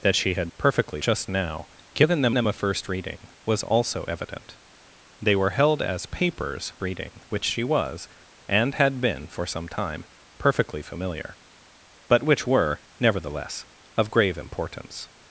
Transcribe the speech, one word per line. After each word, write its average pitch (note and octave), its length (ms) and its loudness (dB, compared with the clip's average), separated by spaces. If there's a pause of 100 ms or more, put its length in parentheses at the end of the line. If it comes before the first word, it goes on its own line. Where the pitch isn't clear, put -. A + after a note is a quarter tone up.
That G2 140 4
she - 180 0
had E2+ 240 -2
perfectly A#2 460 0
just - 280 0
now E2+ 380 -2 (260)
given D#3 300 0
them A#2+ 120 2
them A#2 120 2
a G#2 60 0
first - 360 -4
reading, F2+ 380 -8 (200)
was A2 160 0
also A2+ 420 0
evident; - 540 -8 (640)
they G#2+ 120 6
were F#2+ 220 2
held D3 240 4
as F#2+ 240 -2
papers - 760 -4
reading - 380 -6 (120)
which G#2 120 -2
she - 200 -2
was, F2+ 440 -2 (400)
and A2+ 280 2
had C#3 260 2
been D#2 240 0
for F2 220 -4
some E2+ 200 -6
time, E2 380 -4 (320)
perfectly - 460 2
familiar; E2 520 -6 (720)
but A#2+ 140 6
which D3 240 2
were, F#2 340 4 (200)
nevertheless, D#2+ 640 0 (320)
of A2 140 2
grave G2 260 4
importance. - 720 -8 (200)